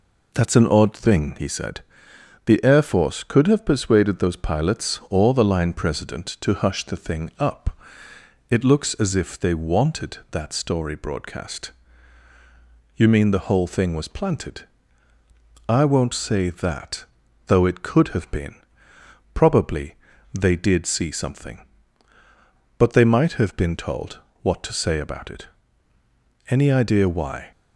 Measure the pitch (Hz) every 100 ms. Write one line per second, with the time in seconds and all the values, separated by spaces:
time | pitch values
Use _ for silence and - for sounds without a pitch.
0 | _ _ _ - 117 120 117 104 104 -
1 | 117 92 71 69 71 - - - - _
2 | _ - - _ - 110 123 143 143 92
3 | 71 - - 135 160 214 - 139 - 107
4 | 101 90 92 - - 78 80 113 - -
5 | - 95 110 131 104 92 87 - 85 76
6 | - 69 - - - 95 98 - - 90
7 | - 80 80 - 143 - - - - -
8 | - - - _ _ 117 127 143 - -
9 | 101 95 82 - 90 82 80 92 147 156
10 | - - - 85 76 - - 85 76 76
11 | 78 67 - - - - - _ _ -
12 | _ - _ _ _ _ _ _ _ -
13 | 113 110 104 98 - 95 90 - 92 80
14 | - - 196 151 - - - _ _ _
15 | _ _ _ _ _ _ - 117 147 139
16 | 123 - - 104 90 82 90 71 - -
17 | - _ _ _ - 95 90 180 - 160
18 | 160 95 - - 71 - _ _ _ _
19 | - _ _ - 160 139 - 78 71 _
20 | _ _ _ 95 95 87 104 90 - -
21 | 82 - 71 - - - - _ _ _
22 | _ _ _ _ _ _ _ _ 120 135
23 | 117 117 165 - 101 - 87 82 - 65
24 | - - _ _ - 87 - - - 78
25 | 69 65 - - - _ _ _ _ _
26 | _ _ _ _ - 127 143 131 113 104
27 | 95 85 71 62 - _ _